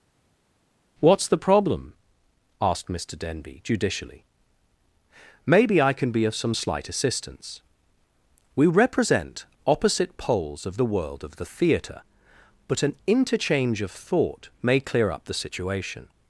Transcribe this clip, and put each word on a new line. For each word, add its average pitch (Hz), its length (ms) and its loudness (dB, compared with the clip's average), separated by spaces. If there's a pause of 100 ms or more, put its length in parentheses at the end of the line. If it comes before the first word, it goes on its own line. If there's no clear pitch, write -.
(1000)
"What's 175 280 6
the 180 100 2
problem?" 156 560 0 (680)
asked 92 300 0
Mister 90 260 -8
Denby 76 480 -10
judicially. 92 640 -4 (1200)
"Maybe 196 340 4
I 135 140 4
can 131 160 -2
be 110 160 2
of 110 80 0
some 117 220 -2
slight 78 340 -4
assistance. - 720 -6 (960)
We 139 100 6
represent 165 800 2 (200)
opposite 175 500 0
poles 78 500 -4
of 95 120 -8
the 127 80 2
world 80 360 -4
of 78 140 -14
the 90 80 -10
theatre, - 600 -2 (600)
but - 160 -2
an 147 140 -2 (100)
interchange 151 760 0
of 95 100 -6
thought - 560 -2 (140)
may 127 180 2
clear 110 320 0
up - 140 -10
the 98 80 -8
situation." - 760 -8 (220)